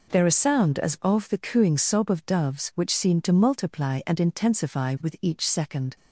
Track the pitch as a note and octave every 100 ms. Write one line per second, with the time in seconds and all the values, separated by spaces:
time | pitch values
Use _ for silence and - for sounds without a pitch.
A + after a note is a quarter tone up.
0 | _ F#3 F3 - C#4+ C#4+ E3+ C#3 E3+ -
1 | F#3 G#3 - F#3+ - A#3+ G3+ D3 - G#3
2 | G#3+ F3 - F#3 C#3+ C#3 - - F3 -
3 | F#3+ E3+ F3 F3+ A#3 C#4 F3+ - C#3 C3+
4 | - E3+ E3+ - A3+ A3 D3+ C#3+ C3 C3+
5 | D#3+ - F3+ D#3 - - D3 C#3+ C3 -
6 | _